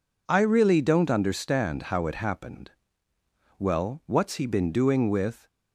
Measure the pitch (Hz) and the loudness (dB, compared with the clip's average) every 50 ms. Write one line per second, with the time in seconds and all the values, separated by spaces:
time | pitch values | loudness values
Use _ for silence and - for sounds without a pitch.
0 | _ _ _ _ _ - 165 190 214 220 220 233 220 196 185 160 135 156 156 170 | _ _ _ _ _ 0 2 2 2 4 4 4 6 6 4 4 4 4 2 2
1 | 175 156 123 104 95 98 95 - - - 139 135 117 85 73 67 - - 98 90 | 2 2 2 2 2 0 -2 -4 -4 -2 -2 0 0 -2 -4 -6 -6 -4 -4 -2
2 | 85 80 76 - 107 107 92 - - 127 92 - 67 - _ _ _ _ _ _ | -2 -4 -4 -4 -6 -6 -6 -6 -10 -16 -16 -16 -18 -20 _ _ _ _ _ _
3 | _ _ _ _ _ _ _ _ _ _ _ _ 95 95 87 82 90 104 131 160 | _ _ _ _ _ _ _ _ _ _ _ _ -2 0 0 0 -2 -4 -8 -12
4 | _ - 110 151 196 - - - 143 120 104 101 90 82 78 120 131 135 135 131 | _ -2 -2 -2 -2 -2 -6 -6 -4 -2 -2 0 -2 0 0 0 0 2 2 2
5 | 123 104 101 101 95 110 117 - _ _ _ _ _ _ | 0 0 0 -2 -2 -4 -8 -12 _ _ _ _ _ _